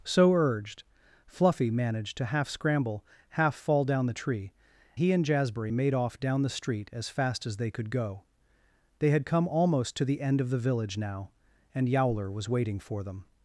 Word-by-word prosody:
So 180 0 +7
urged, 110 -11 +1 0.4
Fluffy 170 -10 +3
managed 110 -3 -2
to 135 - -2
half 140 +1 -1
scramble, 135 -10 -1 0.2
half 155 -4 +2
fall 145 -3 +2
down 130 -2 +1
the 120 - -2
tree, 105 -5 -5 0.4
he 180 +3 +3
and 180 -2 +4
Jazbury 130 -8 0
made 135 +4 +1
off 120 -3 -1
down 135 0 +1
the 135 - +1
street 105 -5 -5
as 115 -2 -6
fast 130 -4 -2
as 110 -4 -5
they 115 -2 -2
could 110 0 -7
go. 110 -6 -4 0.8
They 150 -1 +4
had 145 -2 +3
come 170 +1 +2
almost 155 - +2
to - - +1
the 140 +1 -1
end 140 0 +2
of 125 -2 -1
the 130 - +1
village 115 -5 -1
now, 100 -2 -6 0.4
and 130 -1 +1
Yowler 120 -7 +1
was 105 +1 -6
waiting 115 -5 -1
for 100 0 -7
them. 95 -1 -12
125 Hz, 190 wpm, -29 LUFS, 110-140 Hz, 0.8 s, So